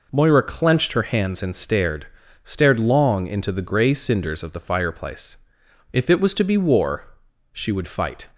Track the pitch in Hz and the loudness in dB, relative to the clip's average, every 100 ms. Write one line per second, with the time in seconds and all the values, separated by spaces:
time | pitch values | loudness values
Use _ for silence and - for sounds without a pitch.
0 | _ 135 156 143 - - 165 160 - 117 | _ 2 6 4 2 0 2 2 2 -2
1 | - 113 95 90 92 - - 107 87 76 | 0 0 0 -2 -4 -4 0 0 0 -4
2 | - - _ _ - - 147 117 113 139 | -12 -20 _ _ -14 2 4 4 2 2
3 | 143 101 90 101 95 95 90 104 123 139 | 2 0 -2 -4 -2 -4 -2 0 2 2
4 | - 107 82 78 85 82 - 92 87 - | 0 0 -2 -6 -8 -10 -4 -2 -2 -6
5 | 73 - - - _ _ _ _ _ - | -12 -10 -12 -14 _ _ _ _ _ -4
6 | - 180 190 - 190 208 170 117 71 73 | 2 2 2 0 0 0 2 2 2 -4
7 | - - _ _ _ - - 95 85 - | -10 -20 _ _ _ -10 -4 -4 -6 -6
8 | 80 67 - | -6 -8 -20